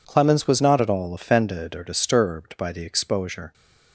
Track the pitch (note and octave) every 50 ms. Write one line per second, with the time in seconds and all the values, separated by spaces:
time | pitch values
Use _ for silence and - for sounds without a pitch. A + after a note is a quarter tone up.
0 | _ - - D3 C#3+ D3 D3+ D3 - - C3+ - C#3 C#3+ C#3+ C3 A#2 G#2+ G2+ F#2
1 | F2+ F2 F2 E2+ - - A#2+ A#2 A2+ G2+ F#2+ E2+ E2 D#2+ E2+ E2 E2+ - F2 -
2 | - - - B2 A2 F2+ E2 D#2+ D#2+ _ - - E2+ F2 E2+ F2 E2+ E2 - -
3 | - - A2+ G2 F#2 F2 - - E2 D#2 _ _ _ _ _ _ _ _